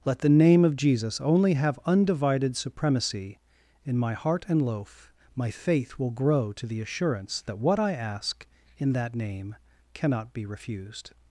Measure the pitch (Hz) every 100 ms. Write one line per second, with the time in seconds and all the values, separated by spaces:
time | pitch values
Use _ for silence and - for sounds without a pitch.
0 | - 127 151 151 160 170 170 135 143 123
1 | 110 - 135 175 196 143 151 131 - 185
2 | 196 156 143 135 135 120 135 - 151 127
3 | - 104 95 - _ _ _ _ 139 120
4 | 117 110 160 170 - 160 127 107 98 -
5 | - _ _ - 113 - - 160 123 -
6 | 131 117 135 147 107 101 113 110 110 -
7 | 175 107 98 - - 101 135 208 208 147
8 | 110 104 - - - _ _ - 135 127
9 | 120 117 107 95 98 107 _ _ _ -
10 | 156 120 113 - 101 104 - 104 95 -
11 | - _ _